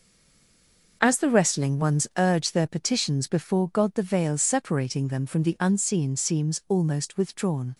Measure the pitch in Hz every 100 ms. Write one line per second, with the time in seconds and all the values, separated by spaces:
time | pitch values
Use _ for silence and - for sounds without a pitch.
0 | 101 _ _ _ _ _ _ _ _ _
1 | 233 254 294 226 165 - 139 139 151 147
2 | - - 185 175 - 175 160 165 - 247
3 | - 139 135 170 - 190 185 - 208 -
4 | 185 190 160 147 - 262 - 147 127 143
5 | 139 131 135 165 156 165 185 196 - 190
6 | 139 135 - 160 151 160 _ 190 160 147
7 | - - 190 - 196 143 127